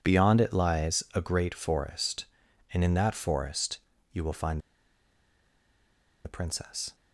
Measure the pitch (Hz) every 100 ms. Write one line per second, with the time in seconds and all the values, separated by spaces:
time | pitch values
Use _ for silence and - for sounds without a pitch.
0 | 95 92 98 113 117 95 87 80 80 -
1 | - - 90 90 87 - - 78 69 -
2 | - - - _ _ _ _ 90 87 87
3 | 107 - - 71 71 - - - _ _
4 | _ 95 80 76 82 78 - _ _ _
5 | _ _ _ _ _ _ _ _ _ _
6 | _ _ - - 85 - - - - _
7 | _